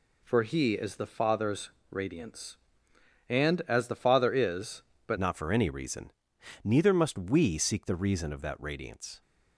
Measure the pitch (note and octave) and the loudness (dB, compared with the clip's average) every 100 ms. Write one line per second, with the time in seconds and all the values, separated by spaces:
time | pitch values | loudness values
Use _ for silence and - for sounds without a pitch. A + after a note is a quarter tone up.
0 | _ _ - A#2+ G#2+ E3 C3 G2+ G#2 - | _ _ 0 2 2 0 2 0 -4 -6
1 | G#2+ - A2 G#2+ G#2+ G2 - _ _ F#2+ | -10 -2 0 2 0 -4 -10 _ _ -6
2 | F#2+ E2+ D2+ - - - _ _ _ _ | -6 -8 -14 -14 -18 -18 _ _ _ _
3 | _ _ _ B2 D3+ F3 - A#2+ A#2+ A2+ | _ _ _ 0 2 0 0 -2 0 0
4 | B2 C3 A#2+ B2+ G#2 F2 G#2+ - _ _ | 4 4 4 2 0 -2 -10 -14 _ _
5 | - G#2 F#2 - D#2 A2+ F2+ C2+ B1+ - | -6 -2 -2 -2 0 2 2 -2 -10 -10
6 | - _ _ _ - - G2+ B2+ G3 F3+ | -12 _ _ _ -20 -8 2 4 6 4
7 | D#3 - F2+ D3 B2+ D#2 - G#2 - F2 | 2 -2 2 4 4 2 -2 -2 -2 -2
8 | G2 F#2 D#2+ D2 D2 - D2 C#2 B1 - | 0 0 -2 -6 -8 -8 -8 -10 -12 -14
9 | - - _ _ _ | -18 -18 _ _ _